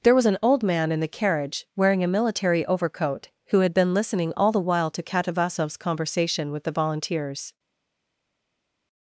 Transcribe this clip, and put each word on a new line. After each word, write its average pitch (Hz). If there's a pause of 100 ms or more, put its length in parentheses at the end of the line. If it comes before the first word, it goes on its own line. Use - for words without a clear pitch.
There 240
was 247
an 196
old 240
man 165
in 156
the 156
carriage, 160 (100)
wearing 190
a 175
military 190
overcoat, 165 (200)
who 196
had 185
been 180
listening 185
all 214
the 208
while 170
to 165
Katavasov's 175
conversation 160
with 147
the 156
volunteers. 156 (1500)